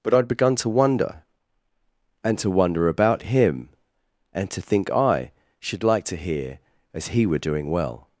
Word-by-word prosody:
But -, -, -1 dB
I'd 125 Hz, -1 st, +5 dB
begun 130 Hz, +1 st, +2 dB
to 115 Hz, -, 0 dB
wonder 125 Hz, -, +1 dB, 1.0 s
and 110 Hz, -1 st, 0 dB
to 105 Hz, -, 0 dB
wonder 90 Hz, -3 st, +2 dB
about 105 Hz, +7 st, +2 dB
him, 100 Hz, -, +1 dB, 0.6 s
and 95 Hz, +1 st, -4 dB
to -, -, -6 dB
think 100 Hz, -2 st, -1 dB
I 60 Hz, -, +2 dB, 0.3 s
should -, -, -7 dB
like 110 Hz, -2 st, +2 dB
to 90 Hz, -, -4 dB
hear 75 Hz, -6 st, -6 dB, 0.3 s
as -, -, -7 dB
he 115 Hz, -1 st, +2 dB
were 80 Hz, -7 st, 0 dB
doing 75 Hz, 0 st, -4 dB
well. 85 Hz, 0 st, -4 dB
95 Hz, 170 wpm, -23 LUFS, 80-115 Hz, 1.0 s, I'd